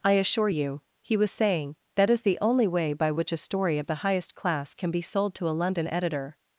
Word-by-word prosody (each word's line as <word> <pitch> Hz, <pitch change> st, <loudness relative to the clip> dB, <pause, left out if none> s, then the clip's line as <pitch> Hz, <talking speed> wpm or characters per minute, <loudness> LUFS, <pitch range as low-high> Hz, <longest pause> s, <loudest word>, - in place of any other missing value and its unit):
"I 200 Hz, -, +5 dB
assure 210 Hz, +2 st, +4 dB
you," 145 Hz, -6 st, -2 dB, 0.2 s
he 220 Hz, -, 0 dB
was 210 Hz, -1 st, +3 dB
saying, 165 Hz, -10 st, 0 dB, 0.2 s
"that 195 Hz, 0 st, +5 dB
is 235 Hz, 0 st, +3 dB
the 195 Hz, -5 st, +2 dB
only 235 Hz, +2 st, +4 dB
way 170 Hz, -5 st, 0 dB
by 155 Hz, +1 st, +1 dB
which 165 Hz, +2 st, -2 dB
a 165 Hz, -, 0 dB
story 190 Hz, -6 st, 0 dB
of 150 Hz, -, -5 dB
the 155 Hz, -2 st, -3 dB
highest 190 Hz, -1 st, -1 dB
class 150 Hz, -6 st, -2 dB
can 175 Hz, -3 st, -4 dB
be 175 Hz, 0 st, -2 dB
sold 200 Hz, +2 st, -1 dB
to 175 Hz, -3 st, -2 dB
a 160 Hz, 0 st, -2 dB
London 175 Hz, -1 st, 0 dB
editor." 155 Hz, -5 st, -3 dB
175 Hz, 235 wpm, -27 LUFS, 155-195 Hz, 0.2 s, I